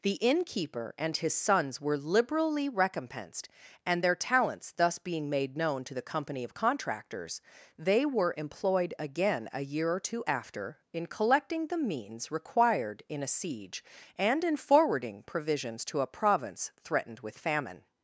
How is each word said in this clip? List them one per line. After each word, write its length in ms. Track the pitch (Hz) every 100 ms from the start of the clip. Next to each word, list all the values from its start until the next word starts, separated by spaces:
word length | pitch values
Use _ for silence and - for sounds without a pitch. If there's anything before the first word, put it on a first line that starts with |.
The 140 | 196
innkeeper 800 | 190 226 320 370 214 156 120 117 -
and 180 | 160
his 200 | 156 160
sons 440 | - - 190 139 123
were 180 | 143 147
liberally 680 | 147 202 240 311 320 294 285
recompensed; 800 | 214 190 180 123 127 90 - - - - -
and 180 | - 175
their 140 | 180 180
talents 560 | - 254 196 101 -
thus 260 | - 170 -
being 300 | 180 160 147
made 300 | 143 135 139
known 260 | 160 135
to 100 | 127
the 80 | 127
company 400 | - 160 143 135
of 120 | 120
contractors, 880 | - 226 277 - 107 - 101 82 - _ - - -
they 280 | 160 214 294
were 280 | 240 175 -
employed 560 | 151 - 190 185 175 -
again 520 | 151 139 196 139 110
a 80 | 131
year 320 | 139 147 165
or 80 | 185
two 240 | - 233 220
after 520 | 131 - 110 98 151 _
in 120 | 165 170
collecting 600 | - 214 277 - 320 311
the 100 | 349
means 540 | 254 143 101 117 -
required 720 | 156 - - 180 175 110 107 -
in 120 | 147
a 60 | 135
siege, 560 | - 175 117 95 - - - - -
and 260 | 202 294
in 140 | 349 302
forwarding 640 | - 285 311 143 117 101
provisions 600 | - 170 151 147 120 113
to 160 | - 147
a 80 | 131
province 640 | - 214 185 117 90 - _
threatened 400 | - 151 - 110
with 180 | 107 -
famine. 460 | 165 151 117 87 _ _